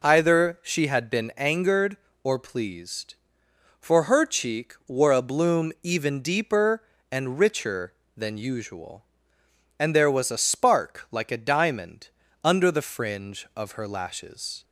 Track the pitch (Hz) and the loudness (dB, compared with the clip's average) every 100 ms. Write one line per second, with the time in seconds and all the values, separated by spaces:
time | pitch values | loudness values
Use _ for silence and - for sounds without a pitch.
0 | 147 160 160 170 170 170 - - 147 135 | 6 6 6 4 4 -2 -6 -2 0 0
1 | 113 120 113 - 143 165 185 196 196 196 | 0 -4 -4 -4 -2 0 0 0 -2 -6
2 | _ _ 131 131 - 127 107 87 87 - | _ _ -4 -4 -4 -6 -6 -8 -12 -14
3 | - - _ _ _ _ _ _ - 165 | -14 -20 _ _ _ _ _ _ 2 2
4 | 156 269 320 - 123 110 123 - - 131 | 6 2 2 -2 -4 -6 -8 -20 -10 2
5 | 147 131 127 143 170 170 160 - 175 175 | 4 4 0 -2 0 0 -2 -8 -4 -2
6 | 143 139 131 190 214 208 214 220 _ _ | -2 -4 -2 -4 0 0 0 -2 _ _
7 | _ 131 131 135 214 - 110 95 90 _ | _ -6 -6 0 0 0 -8 -8 -10 _
8 | _ - 107 107 120 123 104 87 82 95 | _ -10 -8 -6 -6 -6 -8 -16 -16 -20
9 | _ _ _ _ _ _ _ _ 151 151 | _ _ _ _ _ _ _ _ 2 4
10 | 147 135 123 117 - - 247 175 85 - | 4 2 -2 -2 -2 2 4 4 0 -16
11 | - 113 113 120 113 143 165 117 87 - | -8 -8 -6 -4 0 2 2 -2 -10 -16
12 | - _ _ _ 160 185 180 151 - - | -20 _ _ _ 2 4 4 2 -6 -6
13 | 110 101 98 101 - - 104 - 104 101 | -6 -6 -10 -14 -14 -10 -10 -8 -8 -8
14 | 90 - - - - - _ | -8 -10 -16 -14 -12 -12 _